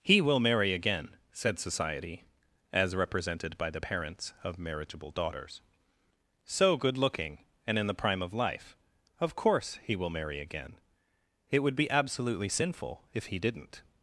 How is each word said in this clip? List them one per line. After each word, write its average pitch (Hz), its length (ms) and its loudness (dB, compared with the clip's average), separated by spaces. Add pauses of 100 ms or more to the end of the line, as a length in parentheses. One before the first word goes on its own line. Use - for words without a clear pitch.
He 202 160 8
will 143 200 6
marry 113 340 4
again,' 90 420 0 (160)
said - 280 -2
Society, 82 640 -4 (500)
as 92 220 4
represented 87 640 -2
by 82 100 0
the 80 120 -6
parents 80 540 -6 (120)
of 87 120 -6
marriageable 78 540 -8
daughters.' 80 500 -6 (840)
So 190 320 4
good 127 200 2
looking 92 500 -2 (200)
and 110 140 2
in 104 80 0
the 95 100 -4
prime 95 240 0
of 90 100 -6
life. 107 440 -4 (420)
Of 165 160 -2
course - 480 0
he 110 140 -2
will 87 140 -2
marry 78 280 -4
again. 73 400 -10 (720)
It 139 100 4
would 139 140 0
be 143 160 0
absolutely 120 580 0
sinful - 640 -4
if - 140 -4
he 92 140 -4
didn't.' 110 420 -4 (200)